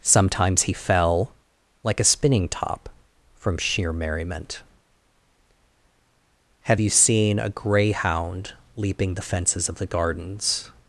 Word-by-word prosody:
Sometimes 95 -1 +4
he 95 - -3
fell, 85 -4 +1 0.5
like - - -2
a - - +1
spinning 125 - +4
top, - - -7 0.5
from - - -4
sheer 80 -1 -1
merriment. 80 +1 -7 2.0
Have 110 -1 +2
you 105 - +1
seen 105 0 +6
a 105 - -3
greyhound 100 -3 -1 0.3
leaping 95 -3 -3
the 105 - -8
fences 85 -2 0
of 80 - -10
the 95 - -7
Gardens? 85 +4 -3
95 Hz, 115 wpm, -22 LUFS, 85-105 Hz, 2.0 s, seen